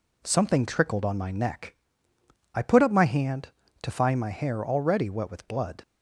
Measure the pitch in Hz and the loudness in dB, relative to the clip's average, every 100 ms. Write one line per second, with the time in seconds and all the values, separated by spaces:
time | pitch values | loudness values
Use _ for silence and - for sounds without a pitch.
0 | _ _ - 170 208 151 113 - 160 104 | _ _ 0 2 4 2 0 0 0 0
1 | 101 101 92 95 117 - - _ _ _ | -2 -2 -4 -2 -4 -4 -16 _ _ _
2 | _ _ _ _ _ - - 247 269 196 | _ _ _ _ _ -6 4 4 6 4
3 | 156 143 135 131 - _ _ _ - - | 4 2 -2 -4 -10 _ _ _ -10 0
4 | 127 131 107 101 147 113 110 139 147 202 | 2 2 -2 -4 -4 -4 -2 -2 0 0
5 | 110 101 104 87 - 117 90 90 _ _ | -2 -4 -6 -10 -8 -6 -6 -10 _ _